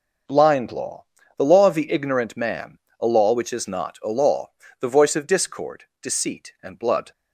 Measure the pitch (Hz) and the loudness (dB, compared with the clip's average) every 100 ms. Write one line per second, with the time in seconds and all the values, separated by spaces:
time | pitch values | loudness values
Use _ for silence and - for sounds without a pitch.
0 | _ _ _ 139 156 139 107 71 62 85 | _ _ _ 4 4 4 -2 -10 -10 -14
1 | _ _ _ - 139 185 202 160 127 147 | _ _ _ -4 4 6 6 2 -4 -4
2 | 139 131 113 - 117 82 - _ _ _ | -2 -4 -4 -4 -4 -4 -8 _ _ _
3 | 113 117 104 120 113 117 - 92 76 - | 0 4 4 0 -2 -8 -6 -6 -8 -10
4 | 107 113 139 69 - _ - _ 127 135 | -8 0 0 0 -6 _ -20 _ 0 2
5 | 147 160 139 185 - - 69 - _ _ | 2 0 -2 -4 -4 -8 -12 -14 _ _
6 | - - 151 101 - _ 92 92 117 104 | -8 -6 -6 -10 -18 _ -20 -8 -4 -4
7 | - _ _ | -4 _ _